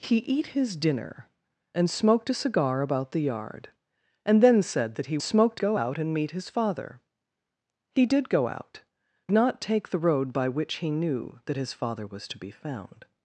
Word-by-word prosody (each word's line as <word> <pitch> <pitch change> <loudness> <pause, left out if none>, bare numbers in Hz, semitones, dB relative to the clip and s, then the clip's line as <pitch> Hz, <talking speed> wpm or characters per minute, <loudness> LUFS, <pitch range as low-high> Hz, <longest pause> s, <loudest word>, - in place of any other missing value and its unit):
He 235 - +2
eat 275 +7 -1
his 260 -8 -1
dinner, 150 -7 -3 0.5
and 175 0 +3
smoked 225 +6 +3
a - - +3
cigar 145 - 0
about 135 -2 -2
the 165 - -1
yard, 115 -7 -5 0.6
and 215 +1 +6
then 245 -5 +8
said 115 -9 -3
that - - -5
he 155 +2 -3
smoked 220 +7 +3
go 205 +1 +1
out 130 - -2
and 160 0 -2
meet 150 -1 -1
his 185 +2 -8
father. 220 -5 -3 0.9
He 260 -3 +4
did 275 +1 +2
go - - +2
out, - - -11 0.5
not 230 +5 +3
take 215 -1 -1
the 185 - -1
road 145 -7 +1
by 130 -1 0
which 150 +4 -3
he 160 -3 -4
knew 150 -7 -3
that 150 - -4
his 135 -2 -4
father 115 -3 -6
was 100 0 -12
to - - -9
be 95 +2 -12
found. 125 -3 -11
160 Hz, 190 wpm, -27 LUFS, 135-220 Hz, 0.9 s, then